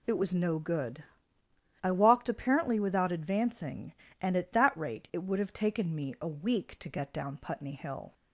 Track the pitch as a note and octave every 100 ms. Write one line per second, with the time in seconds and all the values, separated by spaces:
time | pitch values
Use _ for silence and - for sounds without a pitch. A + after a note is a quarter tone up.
0 | - G3+ F#3 F3 F3 D#3 D#3 E3+ B2 C#3
1 | - _ _ _ _ _ _ _ F#3 F#3
2 | G#3+ A#3+ - A3 B3+ C#4+ E4+ A3 G3+ F#3+
3 | F3+ F3 D#3 G3+ A#3+ - D3 G2 C#3 -
4 | - _ F#3 F3+ F3+ A3+ F#3 D#3+ D3+ A2
5 | - F3 F#3+ F#3+ G3+ - G#3+ G#3+ F3 D#3
6 | C#3 - E3+ D3 F#3+ A#3 - - D3+ C#3
7 | C#3 D3 C#3 C#3+ - D#3 C#3 C3+ D3 C3+
8 | - _ _